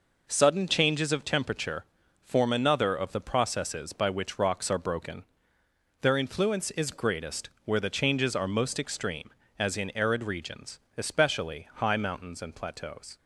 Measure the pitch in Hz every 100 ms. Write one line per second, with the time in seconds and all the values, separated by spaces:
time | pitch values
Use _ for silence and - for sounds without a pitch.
0 | _ _ _ - 143 170 185 - 151 151
1 | 151 147 - 151 127 107 - 78 - _
2 | _ _ - 127 120 120 135 147 104 92
3 | 95 104 - 123 117 - 87 - - -
4 | 101 95 92 - 95 92 - 92 90 85
5 | - - - _ _ _ _ _ _ _
6 | 135 135 135 - 202 202 - - 147 -
7 | 117 82 80 - - _ - 107 98 -
8 | 139 139 131 104 95 104 127 - 143 -
9 | 101 78 - _ _ - 101 101 95 110
10 | 110 117 110 90 - - - - _ -
11 | - - 151 - 82 76 - - 110 107
12 | 101 90 87 85 101 - 87 - 78 76
13 | - -